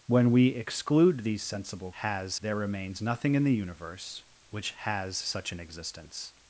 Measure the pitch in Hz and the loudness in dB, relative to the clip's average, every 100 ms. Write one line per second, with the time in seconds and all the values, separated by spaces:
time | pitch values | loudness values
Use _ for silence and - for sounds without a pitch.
0 | - 120 120 123 127 123 110 - - 151 | 4 6 8 8 6 4 -6 -6 2 6
1 | 175 139 110 107 - 101 95 92 92 - | 6 4 -2 -4 -4 -8 -8 -10 -10 -6
2 | 107 98 95 - 107 104 101 101 95 92 | -4 -4 -6 -6 -4 -2 -2 -4 -6 -6
3 | 110 117 143 143 143 117 92 80 82 92 | -4 0 2 2 4 2 0 -8 -12 -12
4 | - - _ _ _ 107 104 - 110 101 | -12 -14 _ _ _ -8 -8 -6 -4 -2
5 | 95 92 - 98 - 87 82 82 82 - | -4 -6 -6 -6 -6 -10 -12 -12 -12 -14
6 | 76 - - _ | -16 -16 -16 _